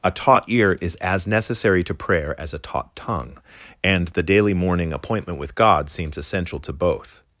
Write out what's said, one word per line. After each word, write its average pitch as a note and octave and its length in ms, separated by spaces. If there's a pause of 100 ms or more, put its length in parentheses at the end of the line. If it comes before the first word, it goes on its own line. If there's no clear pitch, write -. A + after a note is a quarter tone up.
A F#2 60
taught - 400
ear G#2+ 320
is F2 140
as F#2 320
necessary G#2+ 560
to - 100
prayer D#2 460
as D2 160
a D2+ 40
taught - 360
tongue, C2+ 440 (440)
and F2+ 260
the F2 140
daily G2 320
morning F2 360
appointment F2 460
with C#2+ 160
God E2+ 380
seems D#2 260
essential F2 420
to - 140
both. D#2+ 480 (200)